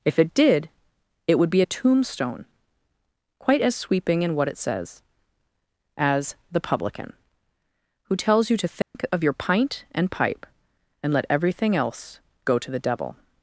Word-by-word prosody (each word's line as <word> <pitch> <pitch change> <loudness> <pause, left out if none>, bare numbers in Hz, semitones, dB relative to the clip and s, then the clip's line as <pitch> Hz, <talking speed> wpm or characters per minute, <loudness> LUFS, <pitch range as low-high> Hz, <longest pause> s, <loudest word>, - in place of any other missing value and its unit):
If 150 +2 +1
it 160 0 +4
did 265 - +5 0.6
it 165 - +5
would 170 -1 +3
be 190 - +5
a 185 - +6
tombstone 260 +5 0 0.9
quite 275 +1 +3
as 245 - +2
sweeping 175 -5 0
in 170 -2 -1
what 145 -1 +1
it - - -10
says 90 -2 -6 0.9
as 140 -1 0
the - - 0
publican, - - -4 0.9
who 195 - -1
tells 215 +3 +3
you 230 - +3
to 190 -4 -1
think 170 - -6
of 180 -3 -1
your 145 -2 +3
pint 215 - 0
and 175 +4 -1
pipe - - -2 0.6
and 145 0 0
let 135 -3 +1
everything 180 +8 +1
else 125 -9 -4 0.2
go 125 - +3
to 120 - -6
the 130 - -3
devil. - - -4
170 Hz, 160 wpm, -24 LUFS, 145-215 Hz, 0.9 s, a